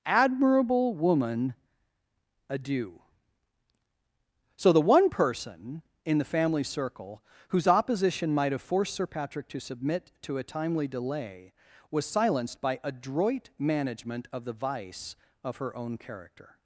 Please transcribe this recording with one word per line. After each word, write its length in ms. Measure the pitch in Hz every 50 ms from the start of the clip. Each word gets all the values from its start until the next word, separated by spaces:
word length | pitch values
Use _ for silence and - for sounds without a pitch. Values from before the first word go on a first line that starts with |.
| _
Admirable 880 | - 185 226 262 269 254 254 269 262 262 269 262 233 254 247 254 247 208
woman 600 | 147 156 180 175 143 123 117 117 117 127 131 123 _ _ _ _ _ _ _ _ _ _ _ _ _ _ _ _ _ _ -
adieu!" 520 | 135 139 131 139 139 127 113 95 113 - _ _ _ _ _ _ _ _ _ _ _ _ _ _ _ _ _ _ _ _ _ _ _ _ _ _ _ _ _ _ _
So 140 | - - 190
the 100 | 160 160
one 280 | 147 175 254 349 392 349
person 720 | - - 170 131 117 - - 120 92 80 92 120 147 160 _ _ _ _ _
in 120 | 160 156
the 80 | 151 135
family 380 | - - 160 160 160 160 147 131
circle, 600 | - - 151 135 123 _ - 98 98 107 - _ _ _ - - _
whose 180 | - 185 156
opposition 680 | 180 175 208 226 - 247 185 190 185 - - 175 160 147
might 180 | 147 143 139
have 100 | 135 135
forced 320 | - - 175 190 202 - -
Sir 120 | - 190
Patrick 420 | - - 160 143 139 - 151 135 _
to 100 | - 135
submit 520 | - - 135 120 127 143 160 185 _ _ _ _ -
to 140 | - 139
a 60 | 131 127
timely 440 | - - 156 156 165 165 156 147
delay, 680 | 139 131 123 123 127 143 151 123 104 95 92 92 92 _ _ _ _ - - _ _
was 140 | - 151 143
silenced 560 | - - 208 226 226 160 131 120 117 - _
by 180 | - 131 131 131 -
adroit 680 | 143 131 123 123 135 135 151 190 226 269 254 _ - _ -
management 680 | 143 151 156 147 139 131 117 - - 117 117 120 120 -
of 140 | - 127 120
the 80 | 123 117
vice 640 | 110 135 131 139 120 101 92 92 - - - - _ _ _ _ _ -
of 140 | 131 120
her 180 | - 135 123 -
own 220 | 123 120 117 117
character. 600 | 110 - - 113 95 87 82 _ - - - - _ _